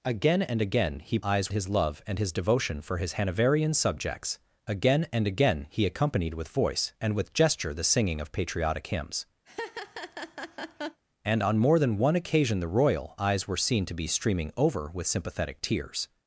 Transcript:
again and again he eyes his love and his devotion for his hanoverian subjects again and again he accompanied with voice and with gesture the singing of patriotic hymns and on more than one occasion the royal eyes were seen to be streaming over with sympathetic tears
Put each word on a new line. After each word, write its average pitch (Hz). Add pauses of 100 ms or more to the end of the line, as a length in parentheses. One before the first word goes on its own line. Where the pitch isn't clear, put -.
again 147
and 117
again 92
he 110
eyes 101
his 98
love 85
and 92
his 98
devotion 98
for 90
his 92
hanoverian 123
subjects - (280)
again 127
and 110
again 95
he 104
accompanied 87
with 80
voice 80
and 107
with 101
gesture 147
the 82
singing 87
of 73
patriotic 80
hymns - (2000)
and 107
on 107
more 147
than 120
one 147
occasion 139
the 85
royal 98
eyes 101
were 92
seen 98
to 87
be 82
streaming 85
over 104
with 87
sympathetic 82
tears - (160)